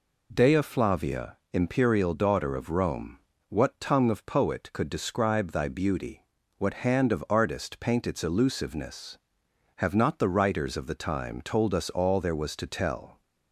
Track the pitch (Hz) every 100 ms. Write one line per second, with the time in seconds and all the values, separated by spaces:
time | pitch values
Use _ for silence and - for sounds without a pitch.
0 | _ _ _ - 127 156 139 - 107 87
1 | 76 64 58 - _ - 87 - 123 107
2 | 90 82 101 101 73 65 65 85 92 62
3 | 57 - _ _ _ 95 135 _ - 139
4 | 120 104 - 147 95 60 - - 80 82
5 | - - 110 107 87 85 73 65 98 90
6 | - - _ _ _ _ 98 - 123 127
7 | 131 92 - 107 107 67 - - - 120
8 | 95 78 82 87 131 - 69 76 62 -
9 | - - _ _ _ _ _ - 90 101
10 | 123 - 104 92 98 87 69 76 67 76
11 | - 73 62 60 - 113 110 90 - -
12 | 92 95 87 78 76 - 78 - 85 60
13 | - - _ _ _